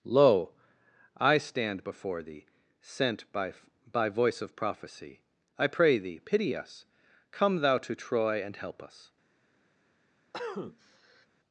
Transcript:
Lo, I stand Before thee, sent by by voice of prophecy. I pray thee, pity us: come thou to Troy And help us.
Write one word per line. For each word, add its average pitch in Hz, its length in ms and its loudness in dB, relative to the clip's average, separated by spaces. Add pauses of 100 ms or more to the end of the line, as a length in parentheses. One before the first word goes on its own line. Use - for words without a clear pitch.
Lo, 110 500 4 (600)
I 143 220 4
stand 107 460 -4
Before 92 400 -6
thee, 78 240 -16 (340)
sent - 500 -4
by 92 220 -4 (380)
by 110 180 2
voice 113 320 2
of 104 140 -10
prophecy. - 680 -8 (380)
I 143 80 0
pray 147 320 4
thee, 92 260 -8
pity 196 300 0
us: - 300 -12 (480)
come 196 280 2
thou 135 180 4
to 113 180 -6
Troy 110 440 0
And 98 140 -8
help - 260 -12
us. - 300 -20 (2500)